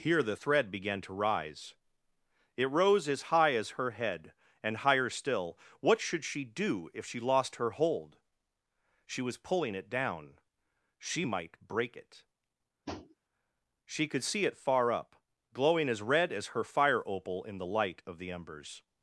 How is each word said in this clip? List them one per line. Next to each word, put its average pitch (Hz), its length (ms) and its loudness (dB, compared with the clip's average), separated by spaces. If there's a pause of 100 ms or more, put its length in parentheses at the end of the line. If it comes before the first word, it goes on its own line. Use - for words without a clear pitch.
Here 160 220 4
the 107 120 0
thread 135 380 2
began 98 300 -4
to 92 120 -12
rise. 95 600 -2 (800)
It 131 140 0
rose 180 380 4
as 143 260 -2
high 156 200 6
as 107 160 0
her 127 200 -4
head 98 420 -6 (300)
and 110 140 -2
higher 131 340 4
still. 98 480 -4 (220)
What 214 200 4
should - 240 -4
she 143 200 -6
do 117 500 -4
if 107 100 -10
she - 140 -10
lost 127 380 2
her 117 160 0
hold? 104 460 -2 (880)
She - 140 -6
was 123 180 -4
pulling 117 360 0
it 95 160 -8
down: 92 480 -4 (600)
She - 240 -4
might 95 340 -4 (100)
break 117 300 -4
it! - 300 -20 (1600)
She - 220 -2
could 139 160 -2
see 202 220 0
it 131 120 0
far 123 360 2
up, - 280 -6 (320)
glowing 151 360 4
as 107 120 0
red 147 300 2
as 104 240 -6
her 113 80 0
fire 143 420 2
opal 95 380 -4
in 101 160 -10
the 90 80 -6
light 98 400 0
of 85 120 -12
the 90 120 -10
embers. 80 520 -12 (200)